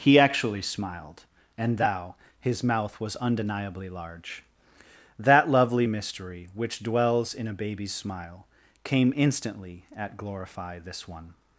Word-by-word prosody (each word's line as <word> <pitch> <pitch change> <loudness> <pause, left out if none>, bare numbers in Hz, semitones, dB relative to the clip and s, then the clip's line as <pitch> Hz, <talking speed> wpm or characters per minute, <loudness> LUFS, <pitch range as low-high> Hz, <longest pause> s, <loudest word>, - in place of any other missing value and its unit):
He 140 0 +9
actually 135 -8 +5
smiled, 90 -7 -7 0.3
and 115 0 0
thou 90 -5 -1 0.2
his 125 -2 -2
mouth 110 -4 -1
was 110 -2 -5
undeniably 100 -6 -3
large, 85 -2 -12 0.8
that 140 +4 +8
lovely 125 -3 +5
mystery 95 -5 -5
which 115 +3 -5
dwells 120 0 +1
in 115 -3 -7
a - - -7
baby's 100 -1 -6
smile 95 -1 -9 0.4
came 130 -2 +4
instantly 110 -11 -1
at 105 -2 -8
glorify 95 -3 -10
this 90 +2 -10
one. 85 -1 -16
105 Hz, 130 wpm, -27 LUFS, 95-120 Hz, 0.8 s, He